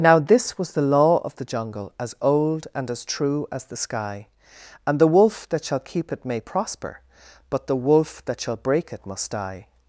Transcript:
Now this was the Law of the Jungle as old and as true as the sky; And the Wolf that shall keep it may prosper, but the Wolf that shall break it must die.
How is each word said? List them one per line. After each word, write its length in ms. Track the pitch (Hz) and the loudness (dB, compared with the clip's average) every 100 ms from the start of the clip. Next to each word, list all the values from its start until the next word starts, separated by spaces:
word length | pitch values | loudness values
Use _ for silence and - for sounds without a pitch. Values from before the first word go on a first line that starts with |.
Now 160 | 165 165 | 8 6
this 400 | 147 240 - - | 6 4 4 -8
was 140 | 175 | -6
the 100 | - | -2
Law 380 | 143 143 151 170 | 2 4 4 4
of 160 | - | -2
the 100 | - | -10
Jungle 480 | 131 117 113 104 98 - | -8 -6 -6 -10 -12 -10
as 160 | 123 - | -10 -2
old 440 | 135 147 156 160 - | 0 2 0 -4 -6
and 160 | 143 127 | -8 -8
as 160 | 120 | -8
true 420 | - - 143 147 - | -8 -4 -2 -2 -6
as 140 | 131 | -10
the 120 | - 117 | -10 -12
sky; 520 | - 117 104 101 - _ _ - - - - | -8 -6 -6 -10 -16 _ _ -20 -20 -8 -4
And 100 | 147 | 2
the 80 | |
Wolf 420 | 160 175 220 - - | 4 6 4 2 -6
that 140 | 160 | -6
shall 160 | - 135 | -4 -6
keep 320 | - 175 160 | -4 -8 -6
it 140 | 151 | -10
may 140 | 127 117 | -6 -8
prosper, 640 | - 190 220 - 76 - _ _ - - _ | -4 -6 -6 -10 -12 -14 _ _ -20 -20 _
but 180 | 135 - | -6 -2
the 80 | 135 | -2
Wolf 480 | 127 156 156 - | 4 4 2 -8
that 160 | - 120 | -10 -8
shall 160 | - 113 | -6 -6
break 380 | 131 147 - | 0 -2 -2
it 120 | 113 95 | -14 -12
must 260 | 95 - | -12 -8
die. 360 | 110 95 92 - _ | -6 -8 -10 -18 _